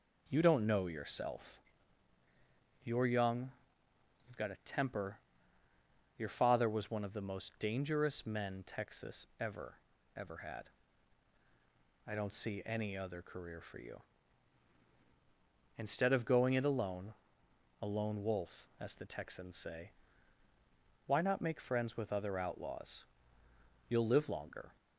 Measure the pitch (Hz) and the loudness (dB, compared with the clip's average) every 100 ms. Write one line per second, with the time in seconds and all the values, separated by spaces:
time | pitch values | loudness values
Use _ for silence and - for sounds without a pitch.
0 | _ _ _ 143 170 143 107 104 92 76 | _ _ _ 6 8 8 6 4 2 -4
1 | 71 - - 58 - - _ _ _ _ | -2 -2 -2 -6 -12 -20 _ _ _ _
2 | _ _ _ _ _ _ _ _ 117 117 | _ _ _ _ _ _ _ _ -2 2
3 | 127 120 120 120 131 - _ _ _ _ | 4 4 4 2 -4 -10 _ _ _ _
4 | _ _ - 120 107 95 - - 135 107 | _ _ -20 -4 -4 -4 -6 -2 0 0
5 | 98 101 _ _ _ _ _ _ _ _ | -4 -6 _ _ _ _ _ _ _ _
6 | _ - 110 - 123 123 113 107 - 110 | _ -6 -6 4 6 6 6 2 -2 -4
7 | 101 104 98 95 - - 107 120 143 151 | -4 -4 -4 -4 -6 -2 -2 0 0 0
8 | 151 - 110 107 101 95 95 - 104 - | 0 -2 -4 -4 -4 -6 -8 -8 -8 -8
9 | 110 - - _ 110 101 71 - _ _ | -8 -10 -12 _ -8 -6 -10 -12 _ _
10 | _ - 92 82 85 60 - _ _ _ | _ -14 -12 -10 -8 -10 -12 _ _ _
11 | _ _ _ _ _ _ _ _ _ _ | _ _ _ _ _ _ _ _ _ _
12 | - 107 104 - 113 101 - 113 107 95 | -6 -2 -2 -2 -4 -4 -4 -2 -2 -4
13 | 92 90 - 92 85 82 - - 58 53 | -6 -8 -10 -10 -8 -10 -12 -12 -12 -14
14 | - _ _ _ _ _ _ _ _ _ | -18 _ _ _ _ _ _ _ _ _
15 | _ _ _ _ _ _ _ - 110 - | _ _ _ _ _ _ _ -4 -2 2
16 | 127 131 113 123 127 131 143 135 98 92 | 4 4 6 6 6 4 2 2 0 -2
17 | 101 - _ _ _ _ _ _ 104 104 | -8 -14 _ _ _ _ _ _ -2 0
18 | 107 104 101 104 85 - - - 104 - | 0 0 0 -2 -2 -12 -20 -12 -10 -10
19 | 107 - 95 - 92 - - 82 98 - | -10 -8 -8 -8 -6 -6 -6 -8 -12 -18
20 | - _ _ _ _ _ _ _ _ _ | -20 _ _ _ _ _ _ _ _ _
21 | - 139 185 196 160 156 - 123 117 - | 2 4 4 2 0 -2 -2 -2 0 -4
22 | 107 104 101 92 90 - 78 65 - - | -2 -2 0 -2 -2 -4 -6 -6 -6 -8
23 | - _ - - - - - _ _ 117 | -10 _ -20 -20 -20 -20 -20 _ _ 2
24 | 113 135 - 80 76 - - - _ | 6 4 4 -4 -6 -12 -14 -18 _